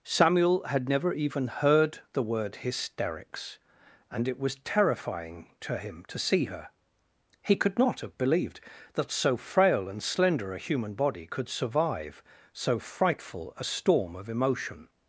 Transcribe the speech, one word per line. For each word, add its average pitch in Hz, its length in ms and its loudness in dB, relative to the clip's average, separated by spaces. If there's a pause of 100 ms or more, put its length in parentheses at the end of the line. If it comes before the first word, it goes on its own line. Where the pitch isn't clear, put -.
Samuel 175 600 4
had 127 240 0
never 143 240 2
even 143 340 -2
heard 151 520 4 (140)
the 131 100 0
word 107 340 -2
hysterics, - 1000 -6 (500)
and 120 180 -2
it 127 120 -4
was 135 160 -2
terrifying 92 1040 -2
to 127 160 -6
him 92 300 -10
to - 120 -8
see 180 260 0
her 87 240 -10 (720)
he 202 120 4
could - 240 0
not 254 220 2
have - 160 -10
believed 131 420 0 (340)
that 143 180 -4
so 131 240 2
frail 127 540 4
and 101 140 -8
slender 147 500 2
a 95 60 -6
human 113 340 -2
body 104 320 -2
could - 240 -6
survive 117 760 -2 (300)
so - 240 0
frightful - 800 -2
a - 60 -8
storm 98 540 2
of 101 120 -10
emotion. 123 640 -2 (180)